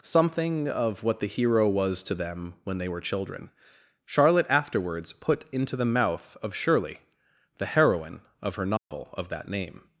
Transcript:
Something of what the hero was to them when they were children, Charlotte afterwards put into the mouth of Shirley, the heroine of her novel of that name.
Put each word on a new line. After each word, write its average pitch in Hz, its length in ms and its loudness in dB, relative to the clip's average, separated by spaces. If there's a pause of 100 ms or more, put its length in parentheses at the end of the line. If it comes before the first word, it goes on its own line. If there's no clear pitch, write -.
Something 165 640 2
of 113 360 -2
what 113 160 2
the 107 80 -2
hero 113 420 4
was 95 340 2
to - 120 -2
them 87 480 -6
when 95 160 -2
they 90 100 -2
were 87 120 -6
children, 95 500 -6 (520)
Charlotte 170 460 4
afterwards 90 640 0
put - 400 -2
into 131 220 -2
the 127 100 0
mouth 117 560 0
of 107 140 -6
Shirley, 107 460 0 (580)
the 98 80 -4
heroine 90 540 2 (200)
of 98 140 -4
her 98 100 -2
novel 95 480 -4
of 87 160 -8
that 85 180 -8
name. 95 420 -8 (100)